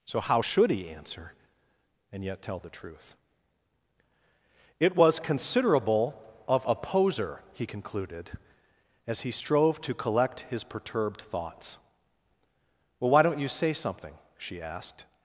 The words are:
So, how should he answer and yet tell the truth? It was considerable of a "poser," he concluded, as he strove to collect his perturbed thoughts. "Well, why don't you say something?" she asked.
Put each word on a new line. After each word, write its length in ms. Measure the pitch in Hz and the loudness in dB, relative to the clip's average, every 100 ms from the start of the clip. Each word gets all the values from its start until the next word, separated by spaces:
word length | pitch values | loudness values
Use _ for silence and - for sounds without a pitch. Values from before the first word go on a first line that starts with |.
So, 140 | - 120 | -2 -4
how 220 | - 117 | 2 2
should 300 | - - 214 | 4 4 4
he 200 | 104 87 | 2 -4
answer 440 | 78 69 - 82 - _ _ _ _ _ _ _ | -12 -14 -14 -16 -20 _ _ _ _ _ _ _
and 120 | 98 | -8
yet 180 | 95 95 | -6 -6
tell 180 | - 92 | -8 -8
the 100 | 85 | -10
truth? 460 | - 87 78 - - _ _ _ _ _ _ _ _ _ _ _ _ _ _ _ _ | -14 -16 -16 -20 -20 _ _ _ _ _ _ _ _ _ _ _ _ _ _ _ _
It 160 | 170 175 | 2 8
was 240 | 165 156 | 6 6
considerable 1000 | - 143 - 247 254 147 110 107 120 - - - - | -2 -2 2 2 4 4 4 2 2 -4 -20 -16 0
of 180 | 131 - | 0 2
a 100 | 113 | -2
"poser," 680 | - 190 190 147 90 71 - | 0 2 2 0 -6 -8 -18
he 140 | - | -10
concluded, 680 | 117 104 - 104 95 85 85 - _ _ _ _ _ _ - | -8 -8 -8 -6 -6 -10 -12 -16 _ _ _ _ _ _ -8
as 160 | 113 | -6
he 80 | 127 | -6
strove 500 | - - 147 156 151 | -8 0 4 4 2
to 120 | - | -6
collect 480 | 123 117 110 131 - | -4 0 2 2 -2
his 220 | - 117 | -8 -8
perturbed 580 | - - - 113 107 98 | -6 -12 -6 -2 -2 -4
thoughts. 560 | - 90 82 - - - _ _ _ _ _ _ _ _ _ _ _ _ | -8 -8 -8 -12 -16 -16 _ _ _ _ _ _ _ _ _ _ _ _
"Well, 100 | 123 | 4
why 120 | 147 | 6
don't 180 | 160 147 | 6 2
you 80 | 139 | -4
say 240 | - 160 | -2 -2
something?" 460 | 151 110 92 76 73 _ _ | -2 -6 -6 -14 -18 _ _
she 220 | - 87 | -12 -10
asked. 460 | 80 85 - - - _ | -10 -10 -12 -18 -20 _